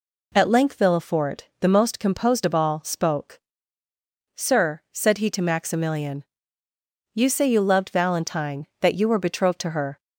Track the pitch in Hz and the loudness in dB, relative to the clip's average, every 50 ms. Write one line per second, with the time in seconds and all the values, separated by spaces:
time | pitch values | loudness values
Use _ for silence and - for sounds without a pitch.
0 | _ _ _ _ _ _ _ 196 190 190 226 247 277 277 - _ 208 185 175 170 | _ _ _ _ _ _ _ 0 2 4 4 2 2 2 0 _ 2 2 2 0
1 | - - 175 160 147 139 143 - - _ _ _ - 180 190 202 226 226 - - | -2 -2 -2 -2 -2 -2 -6 -10 -14 _ _ _ 0 4 4 4 2 2 -4 -4
2 | - 196 185 - - 240 254 240 - 165 165 160 156 156 151 156 _ - - _ | -4 -4 -2 0 0 0 0 0 0 0 0 0 0 0 -2 -4 _ -10 -6 _
3 | - 165 151 143 - _ - _ _ _ _ _ _ _ _ _ _ _ _ _ | 0 0 0 -2 -6 _ -20 _ _ _ _ _ _ _ _ _ _ _ _ _
4 | _ _ _ _ _ _ _ - - - 269 233 180 156 151 160 _ _ _ - | _ _ _ _ _ _ _ -10 -2 0 2 2 2 0 -2 -8 _ _ _ 0
5 | - 214 208 208 214 208 - - 180 175 165 165 - - - 165 165 160 156 151 | 0 0 0 2 -2 -4 -2 -2 -2 -2 -2 -2 -4 -4 -4 -2 -2 -2 -4 -4
6 | 147 143 139 143 - _ _ _ _ _ _ _ _ _ _ _ _ _ _ _ | -4 -6 -8 -10 -12 _ _ _ _ _ _ _ _ _ _ _ _ _ _ _
7 | _ _ _ 220 240 269 - - 285 269 233 214 196 196 190 190 190 - - 185 | _ _ _ 0 0 0 0 0 0 2 2 2 4 4 2 2 0 0 -2 0
8 | 175 180 175 170 165 - - 170 151 147 143 139 151 _ _ _ - 180 - 175 | 0 0 0 -2 -4 -4 -6 -6 -6 -4 -6 -8 -12 _ _ _ 0 0 2 2
9 | 208 220 233 202 175 175 - - 196 180 175 _ - 165 160 156 143 139 143 _ | 0 0 0 0 -2 -4 -2 0 -2 -2 -2 _ -8 -6 -4 -4 -6 -6 -8 _
10 | _ _ _ | _ _ _